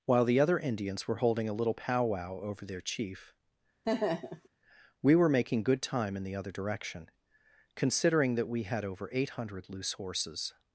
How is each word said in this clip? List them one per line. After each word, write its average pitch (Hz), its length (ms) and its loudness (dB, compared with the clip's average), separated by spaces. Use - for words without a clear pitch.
While 123 200 6
the 123 140 4
other 156 180 4
Indians 101 500 -4
were 110 100 0
holding 113 300 2
a 107 60 -2
little 113 220 0
powwow 98 640 -2
over 101 260 -6
their 92 160 -8
chief, - 520 -8
we 139 140 8
were 175 140 6
making 123 340 2
good 131 180 2
time 107 340 -2
in 95 80 -4
the 95 120 -6
other 98 160 -6
direction, 95 580 -6
considering 143 600 4
that 113 140 0
we 117 140 -2
had 104 220 -2
over 95 260 -6
eight 131 200 -2
hundred 104 380 -8
loose - 240 -6
horses. 87 640 -8